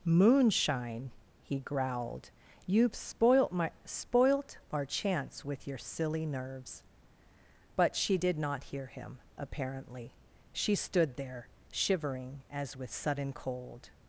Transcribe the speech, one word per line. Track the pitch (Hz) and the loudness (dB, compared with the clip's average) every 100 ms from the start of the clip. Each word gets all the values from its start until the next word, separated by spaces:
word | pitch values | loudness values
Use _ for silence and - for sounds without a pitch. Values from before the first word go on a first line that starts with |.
"Moonshine!" | 165 165 202 277 247 - - 127 120 113 131 - - _ | 6 8 8 8 6 4 0 0 -2 -6 -8 -14 -20 _
he | - 139 | -6 -4
growled. | 127 143 131 123 117 123 - _ - - | -2 -2 0 -2 -4 -8 -12 _ -20 -14
"You've | - 202 240 | 0 4 4
spoilt | - - - 233 269 - | 0 -12 2 6 6 4
my | 180 170 - | 0 -2 -4
spoilt | - - - 247 262 277 - - - | -12 -12 0 4 6 4 -2 -18 -4
our | 151 | -4
chance | 139 - 202 170 131 - | -2 -2 0 0 -2 -8
with | 143 139 - | -6 -6 -6
your | 135 | -8
silly | - - 160 160 | -10 -4 -2 0
nerves." | 160 135 127 135 131 - - - - _ _ _ - _ _ | -2 -4 -6 -10 -12 -18 -20 -20 -20 _ _ _ -20 _ _
But | - 175 | 2 2
she | - - 185 | 2 0 2
did | 180 156 | 2 0
not | 151 139 | -2 -4
hear | - 139 127 | -6 -8 -8
him | 127 110 127 - - | -12 -12 -14 -16 -12
apparently. | 143 - 131 135 - 123 120 - - - - | -8 -4 -4 -6 -10 -12 -14 -18 -20 -20 -12
She | - - 208 | -4 0 0
stood | - 180 156 123 | 2 2 2 0
there | 131 127 - - - | -8 -10 -14 -20 -12
shivering | - - 185 147 131 127 139 - | -4 0 0 0 -4 -8 -12 -8
as | 143 143 127 | -6 -6 -8
with | 127 | -10
sudden | - 156 139 139 | -4 -4 -2 -4
cold. | - 135 127 123 120 - - | -4 -6 -6 -10 -14 -18 -20